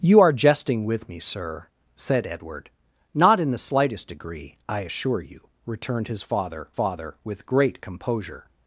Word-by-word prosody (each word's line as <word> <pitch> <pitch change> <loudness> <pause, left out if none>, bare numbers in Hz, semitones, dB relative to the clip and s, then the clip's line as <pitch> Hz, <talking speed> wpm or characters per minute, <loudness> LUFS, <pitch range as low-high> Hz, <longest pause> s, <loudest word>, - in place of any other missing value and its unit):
'You 200 +5 +9
are 175 -6 +8
jesting 145 -3 +3
with 115 0 -4
me, 85 -2 -13
sir,' 80 - -2 0.3
said - - +2
Edward. - - -11 0.4
'Not 185 +8 +7
in 155 -6 0
the 120 - -3
slightest 135 - +1
degree, 75 -3 -13
I 105 0 -4
assure 95 -5 -3
you,' - - -19 0.3
returned 115 0 -4
his 110 -5 -3
father 80 -6 -5
father - - -5
with 105 -2 -10
great 135 0 +1
composure. 105 0 -7
115 Hz, 160 wpm, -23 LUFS, 95-140 Hz, 0.4 s, You